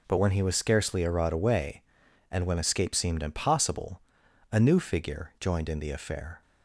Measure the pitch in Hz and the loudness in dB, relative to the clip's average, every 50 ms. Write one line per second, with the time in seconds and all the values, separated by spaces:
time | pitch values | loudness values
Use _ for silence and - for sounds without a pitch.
0 | _ - 95 92 101 101 95 98 95 92 90 - - - 113 107 101 - - 95 | _ 0 2 2 4 4 4 2 2 2 0 0 2 4 2 2 2 0 -2 0
1 | 85 85 85 85 82 82 80 80 92 117 120 92 71 73 - - _ _ _ _ | 0 0 2 2 0 0 0 0 2 2 2 2 0 -4 -10 -14 _ _ _ _
2 | _ _ _ _ _ _ - 92 90 90 87 85 82 - - - 95 85 - - | _ _ _ _ _ _ -2 -2 0 0 0 0 -2 -2 0 -2 -2 -2 -2 -2
3 | - 87 80 80 76 73 - - - 143 156 147 - - 76 71 78 76 90 - | -2 0 -2 -2 -4 -4 -6 -4 0 0 2 2 0 -2 -2 -6 -8 -10 -12 -16
4 | _ _ _ _ _ _ _ _ _ _ - 107 113 135 175 185 - - - 82 | _ _ _ _ _ _ _ _ _ _ 2 4 6 6 6 4 2 0 -4 -2
5 | - - - - 80 - _ _ - 95 87 82 80 80 80 76 76 73 71 69 | -2 -4 -8 -8 -10 -14 _ _ -2 -2 -2 0 -2 -4 -4 -4 -4 -6 -8 -8
6 | - - 78 - 78 80 80 - _ _ _ _ | -8 -8 -8 -8 -8 -12 -14 -16 _ _ _ _